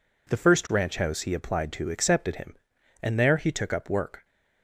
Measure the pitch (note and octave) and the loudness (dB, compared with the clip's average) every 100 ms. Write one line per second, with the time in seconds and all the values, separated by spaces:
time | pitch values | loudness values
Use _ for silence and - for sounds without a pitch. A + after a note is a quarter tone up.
0 | _ _ _ A#2+ F3 F3 - G#2 F2+ - | _ _ _ 2 4 4 2 0 0 -2
1 | E2 D#2 - F2 - E2+ D#2 - D#2 E2+ | -2 -2 -4 -4 -2 -4 -4 -6 -6 -2
2 | - E3+ - - - - _ _ _ _ | 2 2 0 -6 -14 -16 _ _ _ _
3 | A2 A2+ B2+ D#3 D#3+ - G2+ F2 - G2 | -2 2 4 4 0 -2 -2 -4 -2 -2
4 | - - _ _ _ _ | -2 -12 _ _ _ _